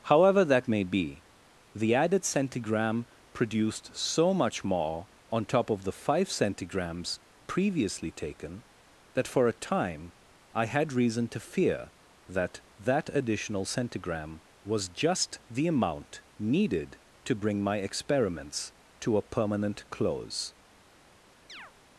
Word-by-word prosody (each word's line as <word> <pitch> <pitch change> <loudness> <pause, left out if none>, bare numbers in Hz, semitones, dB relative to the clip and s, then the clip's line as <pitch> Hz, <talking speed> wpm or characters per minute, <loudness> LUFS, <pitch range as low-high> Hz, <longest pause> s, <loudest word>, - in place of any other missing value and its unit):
However 195 +6 +8
that 130 -4 +5
may 105 -3 +3
be, 90 -7 -2 0.5
the 110 +3 +3
added 180 +7 +4
centigram 115 -4 0 0.3
produced 110 -2 -1
so 170 +4 +4
much 185 - +1
more 85 -1 -1 0.2
on 115 -1 0
top 120 -3 +2
of 105 -4 0
the 95 - -2
five 185 - +1
centigrams 90 - -2 0.3
previously 180 - 0
taken - - -10 0.5
that - - +1
for - - +4
a - - +2
time 85 +1 -3 0.4
I 115 0 +2
had 145 +5 +1
reason 120 -2 +2
to - - -7
fear - - 0 0.4
that 90 0 -3 0.2
that 130 +9 +1
additional 110 -7 -1
centigram 80 -9 -4 0.2
was 100 -2 -1
just 155 - +1
the 135 +8 0
amount 80 - -1 0.2
needed 110 - +1 0.3
to - - +1
bring 105 -1 -1
my 100 +1 +1
experiments 95 - -1 0.3
to 105 - +2
a - - +3
permanent 105 -3 -2
close. - - -3
110 Hz, 125 wpm, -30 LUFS, 95-130 Hz, 0.5 s, However